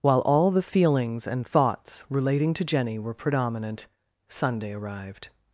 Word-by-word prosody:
While 135 -3 +5
all 150 +6 +5
the 190 -1 +2
feelings 135 -12 +1
and 125 -1 -4
thoughts - - 0
relating 140 +4 +1
to 185 - -2
Jenny 130 -9 -1
were 115 +2 -6
predominant, 115 -5 -3 0.4
Sunday 110 -4 -3
arrived. 100 -2 -10
125 Hz, 140 wpm, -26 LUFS, 110-145 Hz, 0.4 s, While